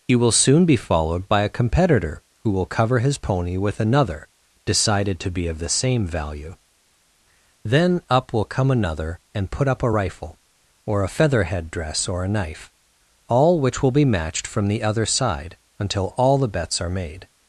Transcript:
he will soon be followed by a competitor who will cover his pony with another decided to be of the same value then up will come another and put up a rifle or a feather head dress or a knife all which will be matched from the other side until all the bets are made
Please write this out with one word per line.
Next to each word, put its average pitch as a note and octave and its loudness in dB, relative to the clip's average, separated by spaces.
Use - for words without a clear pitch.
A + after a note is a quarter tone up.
he B2+ 4
will A#2+ 4
soon D3 6
be D#3+ 6
followed E2+ -2
by G#2 2
a G#2 0
competitor B2 0
who A2 0
will F#2 0
cover A#2 0
his C#3 0
pony F2+ -2
with G2 -2
another A2+ 0
decided G2+ 0
to G2 -4
be F2 -4
of D#2+ -6
the E2 -6
same B2 0
value D2+ -8
then E3+ 2
up - 0
will G#2+ 0
come C3+ 0
another E2+ -2
and G2 -4
put C#3 -2
up C3 -2
a B2 0
rifle G2 -4
or G2+ 0
a F2+ -2
feather C3+ 2
head E2 -4
dress D#2 -6
or F2+ -4
a F#2+ -2
knife F#2+ -6
all D#3 4
which C3 0
will C3 2
be D3 4
matched E2+ -2
from G2+ -2
the G#2 -2
other G#2+ 0
side E2+ -4
until G2 -4
all C3+ 4
the C3+ 0
bets F2+ -6
are F2+ -4
made F#2 -8